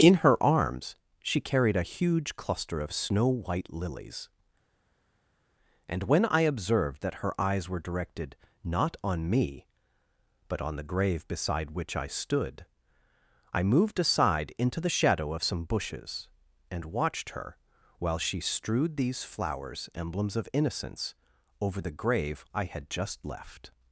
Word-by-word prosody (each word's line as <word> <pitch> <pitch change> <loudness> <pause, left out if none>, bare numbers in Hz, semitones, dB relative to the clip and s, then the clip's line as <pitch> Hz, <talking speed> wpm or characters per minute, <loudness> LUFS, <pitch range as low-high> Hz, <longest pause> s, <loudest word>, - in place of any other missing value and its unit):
In 170 0 +11
her 130 -5 +8
arms 65 0 +3 0.3
she - - 0
carried 125 -6 +5
a 90 -1 0
huge 165 -4 +1
cluster 85 - -3
of 75 - -2
snow 105 +5 +3
white 95 -9 -1
lilies, 80 -8 -7 1.6
and 90 +2 -3
when 150 - +6
I 160 -8 +4
observed 110 - +2
that - - -4
her - - 0
eyes 95 -2 +1
were 90 -1 -3
directed 85 -3 -6 0.3
not 85 - 0
on 85 -4 -1
me, 70 - +1 0.8
but - - -3
on 75 +2 -3
the 75 0 -8
grave 95 -2 0
beside 80 -1 -2
which 85 +1 -5
I - - -3
stood, - - -2 0.9
I 85 - +1
moved 170 - +4
aside 85 - +4
into 125 +6 +1
the 175 -1 +1
shadow 75 0 +4
of 80 - -3
some 85 -4 0
bushes - - -4 0.4
and 85 -2 -7
watched - - 0
her - - -10 0.4
while 80 -1 0
she 80 - 0
strewed 145 +8 0
these 130 -2 -1
flowers 70 -1 -5
emblems 90 +5 -3
of 115 -2 -2
innocence 145 -1 -1 0.5
over 100 -1 -1
the 85 -5 -7
grave 75 0 0
I - - -1
had - - -9
just - - -4
left. - - -11
95 Hz, 150 wpm, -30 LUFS, 80-125 Hz, 1.6 s, In